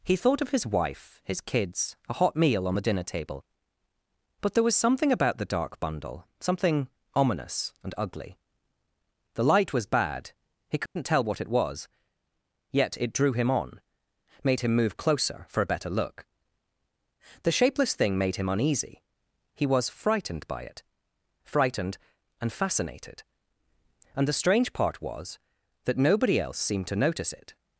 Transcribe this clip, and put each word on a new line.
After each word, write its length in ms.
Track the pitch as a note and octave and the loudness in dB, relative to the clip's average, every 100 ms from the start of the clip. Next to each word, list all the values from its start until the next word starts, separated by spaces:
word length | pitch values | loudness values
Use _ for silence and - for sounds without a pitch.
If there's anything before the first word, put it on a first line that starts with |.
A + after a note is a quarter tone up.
He 120 | - | 2
thought 260 | F#3 B3 C#4 | 4 4 2
of 80 | C#4+ | 2
his 180 | C4 A2+ | 0 2
wife, 540 | G2 D#2 C2+ - - | 2 0 -4 -16 -14
his 180 | - F#2+ | -6 -6
kids, 540 | - B2 F#2+ - - - - | 0 0 0 -4 -8 -8 -8
a 40 | |
hot 240 | - F3+ D3+ | 2 2 4
meal 300 | D#3+ G#2 F#2 | 4 4 2
on 120 | |
the 60 | F#2+ | 2
dinner 220 | A2 G2 | 2 0
table. 400 | E2+ E2+ D2+ C#2 _ _ _ _ _ _ _ _ _ _ | -2 -6 -6 -10 _ _ _ _ _ _ _ _ _ _
But 120 | G3+ | 0
there 100 | A3+ | 2
was 120 | A3+ | 2
something 360 | A3+ A#3 C4 D4 | 2 2 2 2
about 260 | A3+ C3 - | 2 0 0
the 80 | |
dark 340 | G#2 F2+ D#2 - | -2 -2 -4 -4
bundle, 480 | D#2+ D#2 - C#2+ - _ | -4 -4 -8 -12 -16 _
something 480 | - F3+ F3+ D3+ C3 _ _ | -4 0 2 0 -2 _ _
ominous 580 | C#3 C3+ E2+ A#1+ - - _ | 2 2 0 -6 -8 -8 _
and 120 | - - | -10 -6
ugly. 400 | G#2 - - - _ _ _ _ _ _ _ _ _ | -6 -6 -14 -16 _ _ _ _ _ _ _ _ _
The 100 | - | 0
light 300 | B2 F#3+ G3 | 4 4 2
was 140 | B2+ G2+ | -2 0
bad; 460 | B2 F2 C2 - _ _ _ _ | 0 0 -6 -12 _ _ _ _
he 100 | D3 | -6
couldn't 260 | - F3 | -6 -8
tell 200 | - D#3 | 0 0
what 160 | A2 G2+ | 0 -4
it 80 | F2+ | 0
was. 400 | A#2+ D#2 C#2+ - _ _ _ _ _ _ _ _ | 0 0 -6 -14 _ _ _ _ _ _ _ _
Yet 260 | C3+ G2+ - | 0 0 0
it 140 | A#2+ | -4
drew 180 | - C#3+ | 2 2
him 180 | A#2+ A#2+ | 2 0
on, 300 | B2+ C2 - _ _ _ _ _ - | 0 -2 -12 _ _ _ _ _ -4
made 160 | C3+ C3 | 0 0
him 160 | A#2 A#2 | 2 2
move 220 | A2+ - | 2 0
closer 480 | - D3 - - - | 0 0 0 -4 -4
for 140 | - | -2
a 100 | F#2+ | 0
better 180 | E2+ F2 | -2 -2
look. 360 | G2+ F2 - - _ _ _ _ _ _ _ _ _ - - | -2 -4 -8 -20 _ _ _ _ _ _ _ _ _ -20 -4
The 80 | E3+ | -2
shapeless 420 | - B3+ - C4+ | 4 2 2 -2
thing 240 | - A2 F#2+ | 2 2 2
made 180 | F#2+ F#2 | 0 0
him 140 | F#2+ | -2
uneasy. 520 | G2 C#3+ C3+ - - _ _ _ _ _ | 0 0 0 -4 -14 _ _ _ _ _
He 120 | - C#3 | -4 0
was 220 | C3 - | 2 0
frightened 580 | - G#3 A3 - D#2+ - | -4 -2 -2 -2 -8 -8
by 160 | B1 | -10
it. 200 | B1 - _ _ _ _ _ _ | -10 -16 _ _ _ _ _ _
Frightened 540 | - D3+ C3 - F#2 - _ _ _ _ | -4 0 0 0 -4 -6 _ _ _ _
and 100 | A#2 | -6
fascinated. 680 | - F#2+ - E2 B1+ - - - _ _ _ _ _ _ _ _ | -4 -4 -2 -4 -8 -18 -20 -20 _ _ _ _ _ _ _ _
And 140 | - C#3 | -2 0
the 120 | D3 | 2
strange 340 | F3+ G#3+ B3 | 2 2 2
part 260 | - F#2 - | 0 -2 -2
was 380 | C#2+ A1 F2 - _ _ _ _ - | -8 -8 -12 -16 _ _ _ _ -4
that 120 | B2 | 2
nobody 400 | C#3 G#3 A3 B2+ | 4 4 4 2
else 200 | C2+ - | 0 -6
seemed 280 | - G2 F2+ | -2 -2 -2
to 80 | G2 | 0
notice 360 | C#3+ - E2+ | 0 -2 -8
it. 220 | - - _ _ | -10 -18 _ _